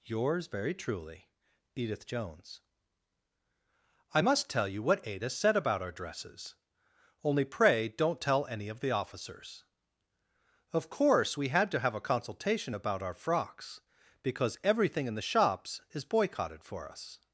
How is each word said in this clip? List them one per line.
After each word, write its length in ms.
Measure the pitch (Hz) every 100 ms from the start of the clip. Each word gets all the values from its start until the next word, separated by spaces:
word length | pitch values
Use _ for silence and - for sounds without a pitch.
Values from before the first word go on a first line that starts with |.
Yours 440 | - 113 131 175 165
very 260 | 101 117
truly, 560 | 185 - 98 78 82 _ _ _ _ _
EDITH 320 | - 117 104 -
JONES. 540 | 123 98 80 - - _ _ _ _ _ _ _ _ _ _ _ _ _ _ _
I 80 | 151
must 280 | 196 277 -
tell 180 | 127 98
you 140 | 98
what 240 | 123 196
Ada 240 | 113 95 117
said 280 | - 208 208
about 240 | 139 98
our 100 | 92
dresses, 640 | 85 85 - - - - - _ _ _ _ _ _
only 180 | 151 143
pray 460 | 139 - 220 117 113
don't 320 | - 160 -
tell 240 | - 139
any 240 | - 110 104
of 100 | 110
the 120 | 135
officers. 760 | 110 92 - - - - - _ _ _ _ _ _ _ _ _ _ _
Of 180 | 165 -
course 480 | - 285 196 107 -
we 120 | 139
had 240 | 160 202
to 80 | 139
have 160 | 123 107
a 60 |
consultation 760 | - - - 104 202 220 -
about 300 | 104 107 95
our 100 | 92
frocks, 680 | 87 - 165 107 - - - _ _ _ _
because 380 | 135 123 120 -
everything 420 | 190 220 185 165 131
in 80 |
the 140 | 107 -
shops 520 | 233 165 95 - - _
is 120 | 151
boycotted 640 | - 226 202 - 82 78
for 240 | - 92 71
us. 320 | - - - _